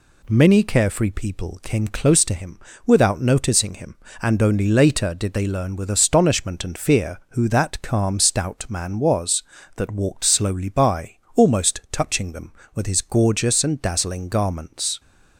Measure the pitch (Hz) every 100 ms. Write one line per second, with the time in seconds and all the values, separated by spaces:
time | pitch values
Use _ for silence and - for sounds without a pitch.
0 | _ _ - 110 165 202 214 127 104 -
1 | 110 - 104 95 87 - - 110 107 -
2 | 139 165 - 85 90 - - - - 233
3 | 110 90 123 135 - 113 101 90 - -
4 | - - 113 110 107 104 101 113 147 -
5 | 95 85 101 101 101 95 92 98 95 101
6 | - 156 175 131 98 90 92 82 - 135
7 | 78 90 _ 117 117 120 151 - - 110
8 | 98 101 - - 90 - - 95 87 104
9 | 151 104 85 - _ - - - 98 104
10 | 98 - - - 101 92 95 139 131 87
11 | 82 _ _ - 220 104 87 - _ -
12 | - - 92 80 82 - - - 101 92
13 | - 117 113 107 117 - 156 147 92 87
14 | 90 92 90 107 98 82 78 - - -
15 | _ _ _